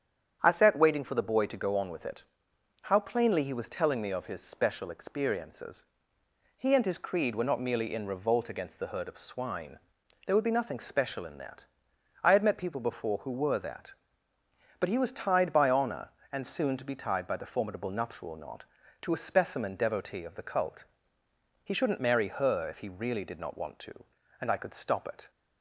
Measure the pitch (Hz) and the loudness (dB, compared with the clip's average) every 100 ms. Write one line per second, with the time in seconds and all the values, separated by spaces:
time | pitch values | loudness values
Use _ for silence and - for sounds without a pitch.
0 | _ _ _ _ - 175 214 139 156 151 | _ _ _ _ 4 8 6 8 6 6
1 | 139 120 104 110 104 101 101 101 95 80 | 0 -2 2 2 2 0 0 0 -2 -6
2 | - - - _ _ _ _ _ - 208 | -8 -10 -18 _ _ _ _ _ 2 2
3 | 208 240 233 165 139 123 113 - 160 127 | 4 2 4 4 0 -4 -6 0 2 2
4 | 104 92 - 92 - - 110 - 90 85 | -2 -4 -4 -10 -10 0 0 0 -10 -10
5 | - 143 139 98 78 - - - - _ | -8 -2 -2 -2 -6 -12 -14 -14 -20 _
6 | _ _ _ _ _ _ 262 269 202 170 | _ _ _ _ _ _ 4 4 4 -2
7 | - 180 131 107 123 127 127 120 113 110 | -2 0 0 0 0 0 0 0 -2 -4
8 | 101 95 107 117 113 98 90 - 92 95 | -4 -2 2 2 0 -8 -8 -6 -6 -4
9 | 87 - - - 127 90 76 - _ _ | -6 -10 -12 -8 -6 -6 -8 -18 _ _
10 | _ - - 202 220 226 233 180 - - | _ -14 0 0 2 0 -2 -8 -2 -2
11 | 127 - 85 71 67 - - _ _ _ | 0 -4 -8 -10 -14 -16 -20 _ _ _
12 | _ _ 170 202 208 196 180 139 117 - | _ _ 4 6 4 0 -6 -2 -4 -2
13 | 113 101 135 123 147 113 85 - - - | -2 -2 -4 -2 0 0 -4 -10 -16 -20
14 | _ _ _ _ _ _ _ _ 175 240 | _ _ _ _ _ _ _ _ 0 2
15 | 254 - - 185 180 151 139 131 131 76 | 0 -2 2 4 6 4 6 4 2 -4
16 | - _ _ 139 131 - 143 131 135 135 | -10 _ _ -8 -6 0 0 0 -4 -6
17 | 117 92 90 92 - 127 107 95 98 101 | -2 -2 0 -4 -2 -2 -2 -4 -4 -2
18 | 117 - 82 80 73 - - _ - _ | -4 -6 -10 -10 -12 -14 -16 _ -20 _
19 | - 165 - 190 175 135 101 95 113 107 | -2 -2 4 2 2 -4 -4 0 0 0
20 | - 98 85 - - - 82 - - _ | -4 -8 -8 -10 -4 -2 -2 -6 -20 _
21 | _ _ _ _ _ _ - 196 240 - | _ _ _ _ _ _ -6 0 0 2
22 | 123 120 101 - 135 95 80 - 101 90 | 2 4 2 0 0 2 -4 -8 -12 -6
23 | 120 113 92 82 82 - 80 - - - | -2 -2 -4 -6 -8 -6 -8 -8 -16 -16
24 | - _ _ _ 120 101 107 - - 110 | -20 _ _ _ -2 -2 -4 -10 -2 -2
25 | - - - _ _ _ | -2 -14 -20 _ _ _